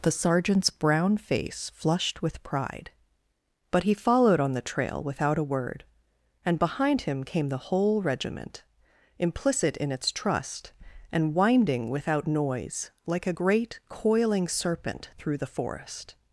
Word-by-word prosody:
The 165 - +3
sergeant's 180 +4 +4
brown 160 +7 +3
face 215 - -4
flushed 165 +1 0
with 165 -2 -4
pride, 135 -2 -5 0.8
but 180 0 +3
he 210 +2 +4
followed 235 -3 +5
on 140 -1 +1
the 125 - -2
trail - - -3
without 145 +2 0
a 160 - +1
word 135 -4 -4 0.6
and 175 -1 +2
behind 270 - +2
him 135 -3 -4
came 150 0 -2
the 135 - -3
whole 200 +8 +1
regiment, 135 -9 -5 0.5
implicit 175 - +1
in 145 0 -3
its 130 -1 0
trust, - - -3 0.4
and 160 -2 0
winding 190 - +4
without 145 +3 -1
noise 145 -6 -2 0.2
like 175 +2 -3
a 180 - +1
great 195 +7 +1
coiling 220 -5 +2
serpent 170 +1 -3
through 150 -2 -3
the 135 - -5
forest. - - -8
165 Hz, 145 wpm, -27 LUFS, 145-200 Hz, 0.8 s, followed